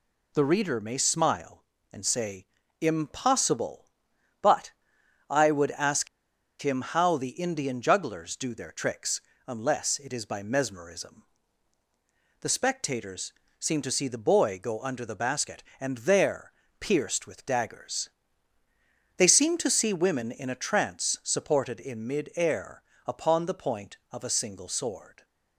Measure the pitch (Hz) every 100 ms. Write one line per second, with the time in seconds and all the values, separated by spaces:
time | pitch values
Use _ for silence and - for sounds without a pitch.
0 | _ _ _ 156 139 190 185 117 107 131
1 | - 165 160 95 - - _ _ _ 104
2 | 98 123 107 98 _ _ _ _ 160 160
3 | 151 - 254 269 - 127 90 65 _ _
4 | _ _ _ _ 202 202 - _ _ _
5 | _ _ _ 143 156 147 139 - 143 143
6 | - _ _ _ _ - 143 131 123 165
7 | 180 151 127 - 175 156 135 127 147 196
8 | 147 92 85 - 131 110 82 - 131 -
9 | - - _ _ - 117 120 131 - -
10 | 139 123 104 104 104 139 120 92 85 85
11 | - - _ _ _ _ _ _ _ _
12 | _ _ _ _ - - 262 262 - 120
13 | 101 92 - _ _ _ - 156 131 -
14 | 139 123 107 208 123 95 120 110 135 123
15 | 113 101 120 143 - - - - 135 123
16 | 123 196 143 87 - _ _ _ - 175
17 | 101 - - - - 123 110 - - -
18 | - _ _ _ _ _ _ _ _ _
19 | _ - 180 - 311 339 277 - 220 180
20 | 190 143 113 - 131 127 - 202 117 87
21 | - - - 147 - 147 127 117 135 113
22 | 113 147 143 - 170 110 85 - _ _
23 | - - 165 165 170 180 147 107 101 -
24 | _ 120 120 - 113 92 90 - 123 90
25 | - _ _ _ _